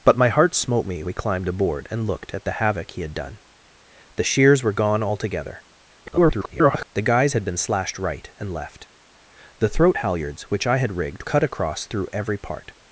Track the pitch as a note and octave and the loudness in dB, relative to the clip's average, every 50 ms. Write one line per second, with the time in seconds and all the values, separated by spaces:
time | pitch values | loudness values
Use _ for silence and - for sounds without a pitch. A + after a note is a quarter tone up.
0 | _ C3 A2+ A#2 B2+ A#2+ G2+ D3 E3 F3 - - - - A#2+ A#2 - F#2+ F2+ D#2+ | _ 6 6 6 4 4 6 4 4 4 2 -2 0 0 0 0 0 -2 -6 -6
1 | D#2+ F2+ F2+ - - G#2+ F#2+ F#2 F#2 F#2 F#2+ F#2 G2 F2 D2+ C#2 C2+ - G#2 A#2 | -6 -6 -6 -4 -2 -2 -2 0 -2 -2 0 0 0 0 0 -4 -6 -6 -4 -4
2 | A2+ G#2 F2 - - - - G2 _ F#2+ F#2 - A2 G#2+ G#2 F2 E2 - - F#2 | -2 -2 -2 -4 -6 -10 -10 -6 _ -6 -2 0 0 0 0 -2 -6 -8 -8 -8
3 | E2+ D2+ D2+ D2+ C#2 C#2+ - - _ _ _ _ _ _ _ _ _ _ - - | -8 -6 -6 -8 -8 -10 -12 -16 _ _ _ _ _ _ _ _ _ _ -20 -20
4 | - - - - - - - C3+ C3+ C#3 C#3+ C3 A#2+ A2 G2 A2 G#2+ G#2 G#2+ G#2+ | -20 -10 -4 -4 -2 0 2 6 8 8 6 6 4 -2 0 2 0 2 2 0
5 | A2 G2+ G#2+ - - G2+ F#2 D#2+ C#2 - - - - _ _ _ _ _ _ _ | 0 -2 -2 -4 -4 -6 -4 -6 -8 -8 -14 -16 -18 _ _ _ _ _ _ _
6 | _ - - F3 F3 D#3 - G#2 - - - - - C#3+ - - - _ _ - | _ -2 2 4 4 4 4 2 -4 -6 0 4 4 4 4 2 -8 _ _ -2
7 | G#2+ A#2 A#2 B2 C#3 D3 C3 A2+ F#2+ F#2+ F2 F2 - - A2 F#2+ F#2 - - - | 0 2 2 4 2 2 0 0 -2 -2 -4 -4 -2 -2 -2 -2 -2 -4 -6 -4
8 | F#2+ F2 D2 - - - - - A2 G2 F2 D#2 C#2+ - - - - _ _ _ | -4 -4 -4 -6 -12 -20 -12 -10 -8 -6 -6 -6 -8 -10 -14 -20 -20 _ _ _
9 | _ _ _ _ _ _ - - - - - - A2 G#2 - - D#3+ F#3 E3+ - | _ _ _ _ _ _ -20 -20 -20 -20 -2 -2 0 0 4 4 4 4 4 2
10 | - G#2 F2+ E2+ D2+ C#2+ C#2+ - - - G#2 G2 - B2 B2+ C3 C3 G#2+ F#2+ F2 | -2 -2 -2 -2 -4 -6 -8 -10 -6 -4 -4 -2 0 0 0 0 0 -2 -2 -2
11 | D#2+ D2 C#2+ - - - - D3 D3+ C3+ - - F#2+ D#2 D2 - - - - G#2 | -4 -4 -6 -10 -8 -2 0 0 0 0 -2 -4 -4 -4 -4 -6 -8 -6 -4 -4
12 | F#2 - - G#2 G2+ - G#2 F#2+ - - D#2 B1+ - - - _ _ _ | -4 -4 -4 -6 -4 -4 -4 -4 -6 -10 -10 -10 -12 -18 -20 _ _ _